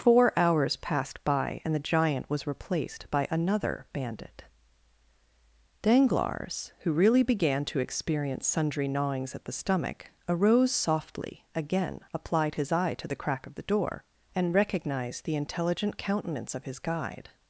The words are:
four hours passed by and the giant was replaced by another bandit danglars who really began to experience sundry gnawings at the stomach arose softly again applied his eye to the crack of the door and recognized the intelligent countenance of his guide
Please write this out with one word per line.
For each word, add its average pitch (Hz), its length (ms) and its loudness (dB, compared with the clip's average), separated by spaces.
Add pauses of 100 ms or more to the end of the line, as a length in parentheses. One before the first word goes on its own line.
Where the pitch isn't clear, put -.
four 240 340 6
hours 165 420 4
passed - 460 -4
by 135 420 0
and 156 100 0
the 147 140 -4
giant 160 400 2
was 147 180 -2
replaced - 640 -6
by 143 200 0
another 165 600 -2
bandit - 540 -8 (1400)
danglars 220 1000 2
who 160 140 0
really 220 280 6
began 151 440 0
to - 140 -2
experience 143 680 -2
sundry 143 400 0
gnawings 139 480 -2
at - 80 -10
the - 80 -8
stomach - 600 -2 (140)
arose 220 460 4
softly - 840 -4
again 165 460 -2 (140)
applied 156 420 -2
his 143 160 -2
eye 170 220 0
to - 140 -8
the 139 80 -4
crack - 300 -4
of 139 100 -14
the - 80 -12
door - 420 -2 (320)
and 175 180 0
recognized 143 680 -2
the 156 100 -2
intelligent 170 640 -2
countenance 170 580 -4
of 123 100 -8
his 131 140 -8
guide 147 520 -6 (200)